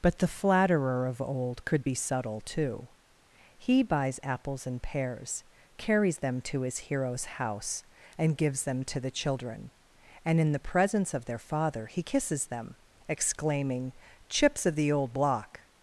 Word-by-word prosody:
But 175 -1 +4
the 180 - +4
flatterer 170 -11 +4
of 130 +1 -4
old 125 -2 -3
could 155 -5 +1
be 135 -1 -1
subtle 125 -4 -1
too. 125 0 -3 0.7
"He 260 +1 +5
buys 140 - 0
apples 135 0 -4
and 125 -1 -5
pears, 130 -5 -4 0.3
carries 210 -6 +3
them 125 -2 -2
to 130 +4 -3
his 125 -1 -2
hero's 130 -3 -2
house, 105 0 -4 0.4
and 160 -2 +3
gives 145 -3 +1
them 130 -2 -2
to 140 - -4
the 130 0 -4
children, 125 -5 -4 0.5
and 165 0 +4
in 155 -2 +4
the 140 - 0
presence 190 +1 +2
of 125 -4 -4
their 120 -1 -5
father 150 -3 -2
he 175 +7 -4
kisses 165 - 0
them, 120 -2 -9 0.3
exclaiming: 135 -4 0 0.4
'Chips 290 -8 +4
of 175 - +4
the 150 -1 +2
old 140 -4 +1
block! 135 -5 0
135 Hz, 160 wpm, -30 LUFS, 125-160 Hz, 0.7 s, He